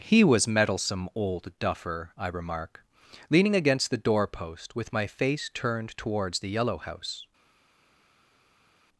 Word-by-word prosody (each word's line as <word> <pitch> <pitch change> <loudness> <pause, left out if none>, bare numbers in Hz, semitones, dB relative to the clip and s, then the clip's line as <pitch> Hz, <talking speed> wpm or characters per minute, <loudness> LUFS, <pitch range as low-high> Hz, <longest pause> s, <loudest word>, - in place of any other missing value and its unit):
"He 220 +1 +8
was 185 - +6
meddlesome 100 -4 +1
old 95 -5 -4
duffer," 85 -1 -4
I 95 - -4
remark, 85 -2 -8 0.5
leaning 190 +7 +6
against 140 -8 +3
the 130 - +1
door 105 -2 +2
post 80 +2 -12
with 115 -2 -6
my 105 -2 -1
face 135 +7 -1
turned 115 -3 -4
towards 105 -6 -2
the 100 - -8
Yellow 115 -1 -1
House. - - -9
105 Hz, 135 wpm, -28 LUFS, 90-120 Hz, 0.5 s, He